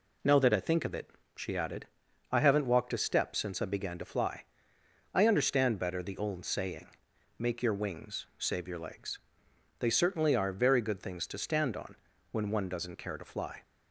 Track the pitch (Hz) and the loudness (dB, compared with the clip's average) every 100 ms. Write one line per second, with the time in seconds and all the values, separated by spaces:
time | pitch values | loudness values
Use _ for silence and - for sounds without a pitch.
0 | _ _ 143 143 127 101 - 165 101 85 | _ _ 4 6 6 4 2 0 0 -6
1 | - - _ - - 90 82 98 - _ | -8 -20 _ -12 -4 -2 -2 -6 -10 _
2 | _ _ _ 127 143 147 131 123 - 113 | _ _ _ 4 6 4 4 2 2 -4
3 | - 160 - - 104 92 101 98 92 87 | 0 0 0 -4 -6 -4 -2 -2 -4 -6
4 | 90 127 107 - - _ _ _ _ _ | -6 -2 -2 -4 -16 _ _ _ _ _
5 | _ 175 220 190 - 139 131 104 90 90 | _ 2 4 4 2 2 2 0 -2 -2
6 | 92 87 104 90 - - 95 80 - - | -4 -4 -4 -4 -4 -4 -4 -6 -12 -20
7 | _ _ _ _ 120 120 120 101 104 82 | _ _ _ _ -2 0 0 0 -2 -4
8 | 85 - - _ - 90 87 87 82 - | -8 -12 -12 _ -4 -4 -4 -6 -8 -10
9 | - - _ _ _ _ _ _ 117 - | -12 -14 _ _ _ _ _ _ 0 2
10 | 175 165 156 120 98 98 127 131 110 101 | 2 2 4 4 2 2 4 4 2 -4
11 | 101 90 - - - 156 147 78 - - | -4 -8 -8 -8 -2 0 0 -4 -10 -16
12 | _ _ _ 113 104 107 95 90 90 87 | _ _ _ -2 0 0 0 -4 -6 -8
13 | 95 76 - 107 78 71 _ _ _ | -8 -8 -8 -6 -6 -8 _ _ _